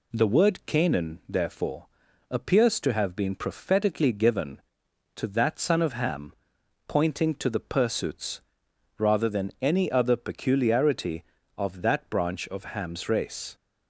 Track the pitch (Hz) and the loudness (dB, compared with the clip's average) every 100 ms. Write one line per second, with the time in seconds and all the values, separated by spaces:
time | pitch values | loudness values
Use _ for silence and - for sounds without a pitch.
0 | _ 110 107 123 208 185 - 151 175 104 | _ 0 4 6 4 2 -2 0 2 2
1 | 80 85 - 98 85 - 80 67 - _ | -2 -8 -4 -2 -2 -4 -6 -6 -16 _
2 | _ _ _ 131 - 196 233 - 135 107 | _ _ _ -6 2 4 4 2 -2 0
3 | 98 92 98 98 98 - - 196 196 - | -2 -2 -4 -2 -6 -8 0 0 0 0
4 | 143 104 110 110 71 67 _ _ _ _ | 0 4 2 2 -6 -10 _ _ _ _
5 | _ - 104 101 135 - - 170 160 120 | _ -8 -4 0 0 -2 -2 0 0 -2
6 | 127 147 73 _ _ _ _ _ - 147 | -4 -4 -10 _ _ _ _ _ -2 0
7 | 160 - 160 147 131 110 _ 143 117 - | 0 0 -2 0 -2 -2 _ 0 0 -2
8 | 82 - - - _ _ _ _ _ - | -6 -6 -12 -12 _ _ _ _ _ 0
9 | 107 107 113 101 98 - 135 185 185 127 | 2 4 2 -2 -4 -2 0 0 2 0
10 | 123 120 - - - 135 120 120 151 127 | 2 0 -2 -4 0 2 4 4 2 0
11 | 90 80 _ _ _ - 98 92 104 139 | -4 -6 _ _ _ -6 -6 -2 0 0
12 | _ 104 87 95 - 95 - 110 87 85 | _ -2 -2 -4 -8 -10 -8 -8 -6 -8
13 | - 110 - - - - _ _ | -2 -2 -2 -10 -14 -16 _ _